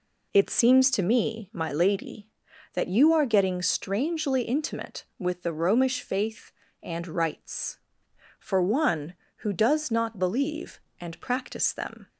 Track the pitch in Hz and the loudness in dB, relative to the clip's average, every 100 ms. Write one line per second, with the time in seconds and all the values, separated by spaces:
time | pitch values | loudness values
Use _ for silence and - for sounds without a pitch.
0 | _ _ _ 196 196 - 233 262 254 - | _ _ _ 2 4 2 6 6 4 0
1 | 175 240 170 - 185 175 160 143 185 202 | 2 2 2 -4 -10 -6 -4 2 2 2
2 | - 214 - _ _ - - - 170 196 | -6 -12 -16 _ _ -20 -8 -4 0 4
3 | 311 320 269 208 190 180 175 - - 196 | 4 4 4 4 2 0 -4 -6 -4 -2
4 | 311 320 294 262 - 277 294 160 - - | -2 -2 -2 -2 0 -2 -2 -8 -8 -12
5 | - _ 180 175 170 156 170 233 262 - | -18 _ -4 -2 -4 0 2 2 2 -2
6 | - 196 220 220 - _ _ _ - 170 | -4 -2 -2 -6 -20 _ _ _ -8 -6
7 | 170 175 165 - - - - - _ _ | -4 -2 -2 -4 -16 -12 -12 -14 _ _
8 | _ _ - _ - 190 180 262 285 160 | _ _ -20 _ -2 0 2 2 0 -2
9 | 147 - _ _ 214 175 220 302 - 226 | -6 -14 _ _ -6 2 2 2 0 -2
10 | 226 196 180 226 226 - - - _ _ | -2 -2 -2 0 -2 -4 -10 -16 _ _
11 | 170 170 - 254 262 - - - - - | -12 -12 -6 -6 -4 -6 -6 -6 -10 -10
12 | 196 | -20